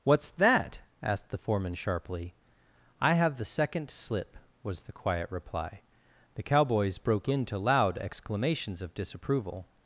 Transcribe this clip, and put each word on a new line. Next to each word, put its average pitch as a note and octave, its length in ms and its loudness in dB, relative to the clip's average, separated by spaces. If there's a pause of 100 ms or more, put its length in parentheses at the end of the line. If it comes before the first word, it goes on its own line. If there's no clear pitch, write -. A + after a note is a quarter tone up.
"What's D3 280 4
that?" F#3+ 500 2 (220)
asked - 260 -2
the G2+ 80 -4
foreman F#2+ 380 0
sharply. F2 580 -4 (680)
"I D3+ 140 4
have E3 240 4
the A#2 80 -4
second D3+ 460 -2
slip," - 440 -4 (280)
was G2 200 -6
the - 80 -16
quiet F2 400 -2
reply. E2+ 500 -6 (540)
The - 80 -8
cowboys A#2 540 2
broke G#2+ 300 0
into B2+ 300 -2
loud G#2 400 2
exclamations G#2 840 -4
of F2 120 -8
disapproval. F#2+ 760 -4 (180)